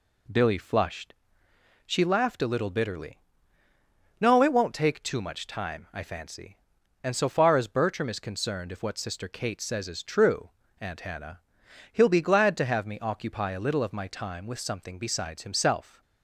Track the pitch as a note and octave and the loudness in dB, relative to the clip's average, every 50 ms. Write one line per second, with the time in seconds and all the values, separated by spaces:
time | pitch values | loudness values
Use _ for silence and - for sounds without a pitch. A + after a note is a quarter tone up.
0 | _ _ _ _ _ - G2+ A#2 B2 A#2 G2+ F2+ - - - A2+ F#2+ E2 - - | _ _ _ _ _ -2 2 4 4 4 2 0 -4 0 2 2 2 2 -2 -14
1 | - _ - _ _ _ _ _ _ _ _ _ _ _ _ _ _ - - - | -16 _ -20 _ _ _ _ _ _ _ _ _ _ _ _ _ _ -4 0 0
2 | F3 F3 F#3+ G#3+ B3+ A#3+ - - - A#2 A#2+ - A2 G2+ F2+ A2 A2+ G#2+ F#2 D#2+ | 2 2 2 2 0 -2 -2 -2 -2 -2 0 -2 -2 -2 -2 -2 -2 -2 -4 -8
3 | D2+ - - _ _ _ _ _ _ _ _ _ _ _ _ _ _ _ _ _ | -10 -12 -14 _ _ _ _ _ _ _ _ _ _ _ _ _ _ _ _ _
4 | _ _ _ _ G#3 A#3 B3+ B3 C4+ D4+ C4 A#3+ A#3 - - - D#3 D#3 D3 - | _ _ _ _ 4 6 8 8 8 6 6 4 4 2 0 2 0 0 0 0
5 | - - - A#2+ G2 E2+ - - - - - A2 G2+ E2+ D#2 D#2+ F2 _ - F2 | -8 -4 -4 -4 -4 -6 -8 -10 -12 -10 -8 -6 -6 -6 -6 -8 -12 _ -10 -10
6 | E2+ - F#2 E2 D#2+ - - - F2 F#2+ G2+ _ _ _ _ _ _ _ _ _ | -10 -8 -10 -12 -10 -14 -14 -16 -16 -18 -20 _ _ _ _ _ _ _ _ _
7 | - B2+ B2 - - C3 - - D#3 E3 D#3+ C3+ A#2 - _ B2+ D#3 F#3 - - | -6 -6 -2 0 0 0 4 6 6 6 6 4 2 0 _ 2 2 2 0 -4
8 | D#3 A#2+ G#2 - - A2+ G2 - - A#2 G2+ F#2 F2+ F2+ F#2 - - G#2 - - | -6 -6 -6 -6 -8 -8 -6 -4 -4 -4 -4 -6 -8 -10 -8 -6 -6 -6 -6 -6
9 | - A2+ - - - F2+ - - B2+ A#2 G2+ - - - A#2+ G#2+ G2 F#2 E2+ - | -8 -8 -8 -8 -10 -12 -8 -6 -6 -6 -4 -6 -6 -6 -6 -6 -6 -8 -10 -12
10 | - - - G3+ A3 F#3 G2+ - - - _ _ _ _ _ _ A2 F#2+ F2 - | -12 -4 4 4 4 4 4 0 -8 -16 _ _ _ _ _ _ -10 -10 -10 -8
11 | - G2 E2 D2+ D2 D2+ E2 - _ _ _ _ _ _ - - - _ _ - | -10 -10 -10 -10 -10 -12 -14 -16 _ _ _ _ _ _ -20 -20 -20 _ _ 4
12 | A3+ G#3 F3 F3 D#3 F3 F#3+ G3+ G#3+ G#3 E3 - C#3+ B2+ B2 A2 G2+ G#2+ G#2 - | 4 6 6 2 4 4 4 6 6 4 2 2 0 0 0 -2 -2 -4 -8 -6
13 | - A2 G#2 _ - A2+ - - G#2 F#2+ F#2 F#2 G#2 C#3 D3+ D3+ A#2+ G2+ - G#2 | -4 -6 -4 _ -6 -8 -4 -4 -4 -4 -4 -2 -2 -2 0 0 -2 -2 -4 -8
14 | F#2+ F#2+ - - A2+ G2 F2 F2 G2 A2+ B2 - - - G#2+ F2+ _ F#2 F#2 F2+ | -8 -8 -8 -10 -8 -8 -8 -10 -10 -10 -10 -8 -6 -6 -6 -6 _ -14 -10 -8
15 | - A2+ - - F#2+ E2 D#2+ - - G#2 G2+ - - D3 A2 - - - _ _ | -6 -4 -4 -4 -6 -8 -10 -12 -12 -6 -4 2 2 2 2 0 -6 -14 _ _
16 | _ _ _ _ | _ _ _ _